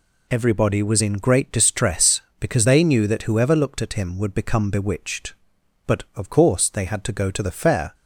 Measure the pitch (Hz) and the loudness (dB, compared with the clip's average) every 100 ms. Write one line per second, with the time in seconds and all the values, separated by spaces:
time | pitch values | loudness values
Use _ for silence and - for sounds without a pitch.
0 | _ _ _ 120 117 104 107 104 104 110 | _ _ _ 0 0 2 2 2 0 0
1 | 107 101 127 127 135 117 - - 107 80 | 0 -2 2 2 2 0 0 0 -2 2
2 | - - _ _ - 127 123 139 170 123 | 0 0 _ _ -4 0 4 4 4 2
3 | 104 110 - 110 123 156 139 - 113 - | 2 -2 -2 0 2 2 0 -4 -6 -4
4 | 90 90 104 113 - 117 101 101 101 87 | -6 -4 -4 -4 0 0 2 -2 -2 -4
5 | - - - - _ _ _ _ - 110 | -6 -12 -12 -20 _ _ _ _ -4 -4
6 | - - 95 - 165 92 - - 92 104 | -4 -12 0 4 4 2 -4 -4 -6 -6
7 | - 101 98 92 95 - 165 117 71 _ | -6 -4 -4 -2 -6 -2 0 0 -4 _